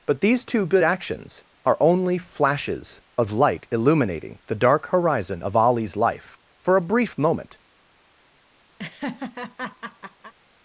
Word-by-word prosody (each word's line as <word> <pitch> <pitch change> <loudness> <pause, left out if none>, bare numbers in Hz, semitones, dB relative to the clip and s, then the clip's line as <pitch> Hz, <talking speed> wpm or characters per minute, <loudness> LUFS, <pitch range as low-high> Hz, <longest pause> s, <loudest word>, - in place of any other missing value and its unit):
But 140 -2 0
these 240 +4 +3
two 225 -7 -1
good 185 +1 +3
actions 175 +1 -2 0.2
are - - +3
only 180 +3 +3
flashes 145 -5 -2 0.2
of 115 -4 0
light 145 +7 +1
illuminating 115 - 0
the 115 - -4
dark 125 +7 +3
horizon 140 - 0
of 100 +2 -5
Ali's 115 -4 +2
life - - -2 0.2
for 185 +1 +2
a 190 - +3
brief 225 +6 -1
moment. - - -1
150 Hz, 120 wpm, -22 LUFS, 115-180 Hz, 0.2 s, these